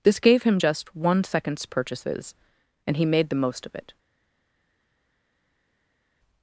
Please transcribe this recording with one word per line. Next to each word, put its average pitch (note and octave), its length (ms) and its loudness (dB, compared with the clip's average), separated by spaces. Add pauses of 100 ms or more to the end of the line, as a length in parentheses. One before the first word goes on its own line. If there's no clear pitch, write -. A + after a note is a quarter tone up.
This G#3 160 4
gave A#3+ 240 6
him G#3 160 4
just D#3 380 -2
one F3 300 0
second's - 420 -4
purchases, - 680 -6 (520)
and C#3+ 100 -4
he E3 80 0
made D#3+ 240 0
the C#3+ 80 -4
most C3 300 -4
of - 80 -16
it. - 180 -14 (2500)